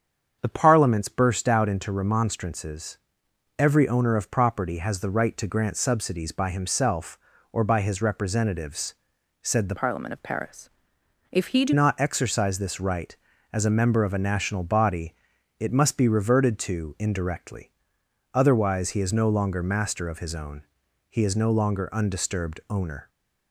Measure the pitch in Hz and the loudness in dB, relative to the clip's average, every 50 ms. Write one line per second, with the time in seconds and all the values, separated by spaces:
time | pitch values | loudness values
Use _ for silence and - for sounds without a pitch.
0 | _ _ _ _ _ _ _ _ - 117 _ - - 160 160 160 147 127 113 107 | _ _ _ _ _ _ _ _ -6 -6 _ 4 6 8 8 8 8 6 4 2
1 | 101 - _ - 127 123 107 - - 123 117 110 107 104 98 95 - 110 98 98 | 0 -4 _ 2 2 2 2 0 0 2 2 4 2 2 0 -2 -4 -4 -4 -2
2 | 95 101 107 110 113 104 - - - 87 80 - - 80 76 78 - - - _ | 0 0 0 0 0 -2 -4 -6 -8 -10 -10 -8 -10 -10 -10 -10 -12 -16 -18 _
3 | _ _ _ _ _ _ _ _ _ _ _ - 143 151 147 151 139 - 120 123 | _ _ _ _ _ _ _ _ _ _ _ 2 2 4 4 4 4 4 2 2
4 | 123 117 113 107 101 _ - 131 123 117 - - 92 85 85 82 80 110 101 87 | 2 2 2 0 -2 _ 0 2 2 2 2 -2 -4 -4 -4 -4 -4 -4 -4 -2
5 | 107 98 95 110 113 110 - - - 95 - 110 110 104 - - - 127 123 110 | -4 -2 0 0 0 0 -2 -4 -6 -2 -2 0 0 0 -2 -2 -2 -2 -2 -2
6 | - - 90 85 80 80 - - 95 92 87 95 92 - - - 135 117 92 80 | -4 -6 -6 -6 -6 -6 -4 -4 -4 -4 -4 -4 -4 -4 -2 0 0 0 0 -2
7 | - - - _ _ _ _ _ _ _ - 110 110 101 113 110 98 107 98 92 | -6 -10 -18 _ _ _ _ _ _ _ -2 -2 0 2 2 0 0 -2 -2 0
8 | 113 110 98 - 104 92 98 117 113 107 90 82 78 73 78 - - - - _ | -2 -2 -2 -2 -4 -2 0 0 0 0 -2 -4 -6 -8 -8 -10 -10 -10 -12 _
9 | _ _ _ _ _ _ _ _ _ - - 120 101 90 98 - - 127 104 - | _ _ _ _ _ _ _ _ _ -2 -2 0 0 -2 -4 -2 -2 -4 -4 -4
10 | - - - - - - - - - - - - - _ _ _ _ _ _ _ | -8 -10 -10 -12 -8 -8 -6 -6 -6 -10 -14 -20 -20 _ _ _ _ _ _ _
11 | _ _ _ _ _ _ - 185 180 - - 254 262 254 208 147 143 147 - - | _ _ _ _ _ _ -2 -2 -2 2 0 0 2 4 4 4 4 4 2 2
12 | 135 147 - - 131 110 - 120 104 98 92 95 101 90 - - 92 95 90 87 | -2 -2 0 -2 -2 0 0 0 0 0 0 -2 -6 -6 -6 -4 -2 -2 -2 -4
13 | - - - _ _ _ _ _ _ _ - 110 104 107 107 113 117 120 110 113 | -6 -10 -16 _ _ _ _ _ _ _ -4 0 2 2 2 4 2 2 2 2
14 | 107 95 98 95 95 101 101 98 - - 104 95 87 85 107 107 110 104 90 85 | 2 0 0 -2 0 0 0 -2 -2 -4 -4 -6 -2 0 2 2 2 2 0 -2
15 | 82 80 _ _ _ _ _ _ _ _ _ _ 110 104 110 131 151 139 - - | -8 -10 _ _ _ _ _ _ _ _ _ _ -6 0 2 2 2 2 2 2
16 | 127 117 107 107 98 113 123 135 135 123 107 - - - 92 85 80 76 71 _ | 2 4 4 2 2 4 4 4 4 2 -2 -4 -6 -6 -6 -6 -6 -10 -8 _
17 | 107 107 101 92 90 90 85 - _ - - - - _ _ _ _ _ _ _ | -4 -2 -2 -2 -2 -4 -4 -6 _ -16 -18 -18 -18 _ _ _ _ _ _ _
18 | _ _ _ _ _ _ - 127 135 143 131 113 104 98 95 92 90 - - 104 | _ _ _ _ _ _ 0 4 4 4 4 4 4 2 2 0 -2 -2 -2 -2
19 | 95 90 104 113 113 110 107 104 101 98 90 90 87 92 98 107 107 - - - | 0 0 2 2 2 2 2 2 2 0 0 -2 -2 -2 0 -2 -2 -4 -4 -6
20 | 90 85 82 - 87 80 80 80 76 73 73 71 - _ _ _ _ _ _ _ | -6 -6 -6 -6 -6 -6 -6 -8 -8 -10 -12 -14 -16 _ _ _ _ _ _ _
21 | _ _ _ 117 107 98 95 110 110 113 113 110 107 104 101 95 92 - - 110 | _ _ _ 0 0 2 2 0 2 2 2 2 2 2 0 -2 -4 -4 -2 -2
22 | 107 101 92 90 - - - 90 85 80 80 - _ - 104 98 92 82 71 65 | -2 -2 -2 -4 -6 -4 -4 -4 -4 -4 -6 -10 _ -6 -4 -4 -4 -4 -6 -10
23 | - _ _ _ _ _ _ _ _ _ | -14 _ _ _ _ _ _ _ _ _